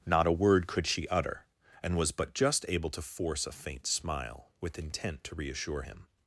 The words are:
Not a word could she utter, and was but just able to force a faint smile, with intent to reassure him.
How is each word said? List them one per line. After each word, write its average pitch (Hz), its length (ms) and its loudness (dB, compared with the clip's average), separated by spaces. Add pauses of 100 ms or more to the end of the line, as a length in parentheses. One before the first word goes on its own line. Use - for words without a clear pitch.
Not 82 220 6
a 85 40 6
word 92 360 6
could 85 200 -2
she 80 220 -2
utter, 87 360 -2 (380)
and 87 140 0
was 82 140 2
but - 220 -4
just 139 340 2
able 82 240 0
to 82 100 -8
force - 440 -4
a 67 60 -8
faint 67 340 -10
smile, 67 640 -4 (100)
with 87 200 -6
intent 78 460 -8
to - 100 -10
reassure 73 480 -6
him. - 280 -12 (180)